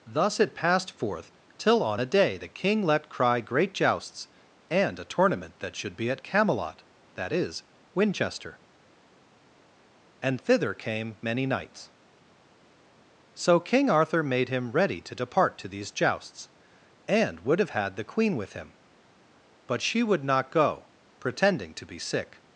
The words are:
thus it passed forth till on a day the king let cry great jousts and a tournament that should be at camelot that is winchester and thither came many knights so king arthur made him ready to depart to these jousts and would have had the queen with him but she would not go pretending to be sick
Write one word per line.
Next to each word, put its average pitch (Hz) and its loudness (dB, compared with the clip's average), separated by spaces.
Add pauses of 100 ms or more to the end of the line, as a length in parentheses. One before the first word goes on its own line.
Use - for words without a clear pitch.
thus 156 0
it 190 2
passed 185 2
forth 92 -6 (260)
till 220 4
on 107 -2
a 127 0
day 131 2
the 85 -12
king 214 0
let 151 2
cry 123 2
great 147 0
jousts - -2 (420)
and 156 0
a 90 -12
tournament 117 0
that 92 -8
should 95 -8
be 117 -2
at 131 -6
camelot 143 0 (320)
that 92 -6
is 139 -4 (320)
winchester 175 -2 (1600)
and 131 -2
thither 170 2
came 110 -6
many 117 -2
knights 110 -6 (1400)
so 175 4
king 254 2
arthur 160 4
made 127 0
him 127 -4
ready 131 0
to - -16
depart 127 0
to 104 -14
these 101 -10
jousts - -2 (580)
and 139 0
would 147 2
have 190 -2
had 95 -2
the 107 -8
queen 214 0
with 101 -6
him 78 -14 (920)
but 120 -2
she 233 0
would 185 2
not 131 0
go 131 2 (320)
pretending 123 0
to - -14
be 85 -14
sick - -6 (140)